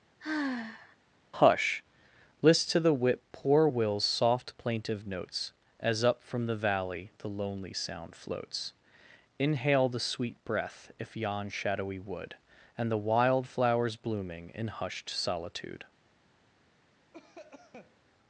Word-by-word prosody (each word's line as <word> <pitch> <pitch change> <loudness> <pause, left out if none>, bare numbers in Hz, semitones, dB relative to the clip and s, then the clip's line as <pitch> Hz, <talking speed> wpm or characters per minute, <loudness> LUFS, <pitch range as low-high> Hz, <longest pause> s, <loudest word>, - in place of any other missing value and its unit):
Hush! - - +6 0.6
list 165 +1 +7
to 175 - +4
the 165 -1 +6
Whip 125 -2 +2
poor 150 +3 +5
will's 110 -7 +2
soft 120 +1 +3
plaintive 110 -3 -4
notes, 95 -2 -5 0.3
As 115 0 +1
up 120 0 +4
from 120 -2 -4
the 115 0 -1
valley 95 -3 -2
the - - -5
lonely 100 -3 -6
sound - - -6
floats, - - -6 0.7
Inhale 140 -2 +3
the 120 -1 -5
sweet 120 0 -2
breath - - -4
if - - -10
yon 100 -2 -3
shadowy 95 -1 -3
wood 95 +1 -10 0.4
And 115 -1 -2
the 110 - +1
wild 125 +5 +3
flowers 120 -2 +2
blooming 95 -7 -7
in 115 +1 -5
hushed 100 - -7
solitude. - - -4
115 Hz, 115 wpm, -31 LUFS, 100-125 Hz, 0.7 s, list